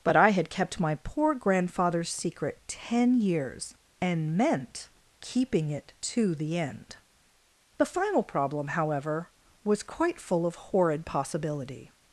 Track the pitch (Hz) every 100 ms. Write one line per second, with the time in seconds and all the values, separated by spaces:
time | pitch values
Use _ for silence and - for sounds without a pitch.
0 | - 156 202 185 160 - 180 - 170 151
1 | - - 302 269 202 190 180 - 175 170
2 | 170 - 170 - 147 - - - - 233
3 | 247 254 202 165 131 - - - _ _
4 | 180 165 156 165 285 196 120 - - _
5 | _ _ - 247 262 185 151 147 - _
6 | - 240 214 151 156 170 143 110 - -
7 | _ _ _ _ _ _ _ - 294 220
8 | 415 339 - 156 139 147 143 160 156 147
9 | 151 156 170 _ _ _ 208 208 - -
10 | 339 - - 175 170 - - 196 170 147
11 | 165 147 139 165 156 147 127 120 - _
12 | _